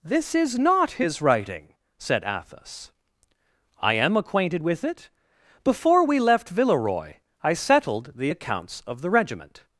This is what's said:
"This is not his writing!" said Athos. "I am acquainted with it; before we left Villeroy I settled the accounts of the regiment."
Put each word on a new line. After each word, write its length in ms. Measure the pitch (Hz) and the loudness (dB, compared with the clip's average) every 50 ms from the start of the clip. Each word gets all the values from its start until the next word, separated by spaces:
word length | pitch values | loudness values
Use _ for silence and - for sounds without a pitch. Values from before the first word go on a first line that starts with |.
| _ | _
"This 300 | 156 247 330 302 - - | -2 -2 -2 -2 0 0
is 240 | 330 330 269 240 | 0 0 0 0
not 400 | 240 269 349 370 381 349 - - | 0 2 2 4 2 2 0 0
his 240 | - 175 165 147 - | -2 -2 -2 -2 0
writing!" 540 | 151 139 123 110 101 95 92 78 76 _ _ _ _ _ _ _ | 2 2 2 2 0 -6 -10 -12 -14 _ _ _ _ _ _ _
said 240 | - - 131 104 98 | -4 -2 -2 -2 -2
Athos. 680 | 101 101 90 - - - - - - - - - - _ _ _ _ _ _ _ _ _ _ _ _ _ _ _ _ _ _ | -4 -6 -6 -8 -12 -20 -20 -20 -18 -18 -18 -20 -20 _ _ _ _ _ _ _ _ _ _ _ _ _ _ _ _ _ _
"I 140 | - 107 113 | 0 0 2
am 240 | 110 123 165 214 | 2 2 2 2
acquainted 460 | 214 - - - 196 190 170 165 170 | 0 -2 0 -2 -2 0 0 -2 -2
with 240 | 156 170 170 - - | -2 -2 -2 -2 -4
it; 240 | 311 349 - - _ _ _ _ _ _ _ _ _ _ _ _ | -8 -8 -8 -16 _ _ _ _ _ _ _ _ _ _ _ _
before 420 | 277 254 - - 320 349 359 349 | -2 -2 2 4 4 6 6 4
we 140 | 285 294 277 | 4 2 2
left 260 | 233 233 233 226 - | 4 4 2 2 0
Villeroy 680 | - 175 208 262 247 180 131 110 104 95 85 78 76 - _ _ _ _ _ | -4 -2 0 2 2 2 2 2 0 -2 -4 -6 -10 -20 _ _ _ _ _
I 100 | - 151 | -2 -2
settled 600 | 170 - - - 277 294 - - 107 110 123 - 143 | -2 -2 4 4 4 4 4 0 -6 -6 -6 -10 -10
the 160 | 120 131 143 | -6 -4 -4
accounts 540 | 160 - - - 107 90 82 90 - - - | -4 -6 -4 -4 -4 -4 -4 -10 -16 -14 -10
of 140 | - 120 123 | -10 -10 -8
the 100 | 147 180 | -4 0
regiment." 540 | 208 233 208 135 - 85 76 71 _ - _ _ _ | 2 2 0 0 -8 -12 -12 -18 _ -20 _ _ _